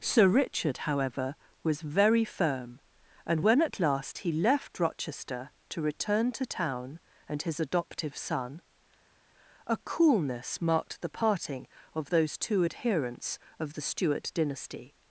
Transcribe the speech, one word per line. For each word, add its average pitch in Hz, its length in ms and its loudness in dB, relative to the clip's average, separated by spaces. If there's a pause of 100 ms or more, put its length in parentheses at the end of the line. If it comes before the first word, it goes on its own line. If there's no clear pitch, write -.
Sir 202 240 6
Richard, - 600 0
however, 135 460 -2 (260)
was 156 220 -2
very 208 420 4
firm. 131 560 -4 (420)
And 160 200 0
when 226 180 6
at - 180 0
last 143 400 0
he 170 140 -2
left 202 480 0
Rochester 139 720 -4 (180)
to - 140 -4
return 208 500 0
to 254 140 -4
town 135 560 -4 (260)
and 147 160 -4
his 160 160 -4
adoptive 160 580 -2
son, 139 460 -6 (1040)
a 226 120 0
coolness 170 840 2
marked 165 400 0
the 165 80 -4
parting 165 580 -2 (260)
of 156 180 -4
those 160 280 2
two 190 260 2
adherents 160 760 -2 (200)
of 151 140 -4
the - 80 -8
Stuart - 540 -2
dynasty. 139 600 -4 (160)